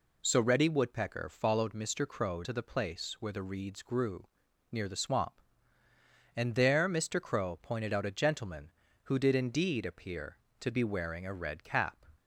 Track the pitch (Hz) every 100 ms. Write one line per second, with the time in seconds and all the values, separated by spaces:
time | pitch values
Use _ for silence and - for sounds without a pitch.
0 | _ _ - 131 113 123 160 147 120 -
1 | 98 85 85 - 110 110 110 107 107 -
2 | 143 - 110 87 87 120 - 135 98 87
3 | - - 107 101 95 98 98 101 - 123
4 | 117 87 - _ _ _ _ 117 101 -
5 | - 127 85 _ _ _ _ _ _ _
6 | _ _ _ - 120 113 127 147 185 165
7 | - 180 - 110 92 85 - 113 107 101
8 | 101 98 147 156 101 78 76 _ _ _
9 | - 135 135 131 127 131 185 131 90 -
10 | 95 85 73 - _ _ 127 120 113 98
11 | 82 82 92 95 82 76 - 131 98 -
12 | - -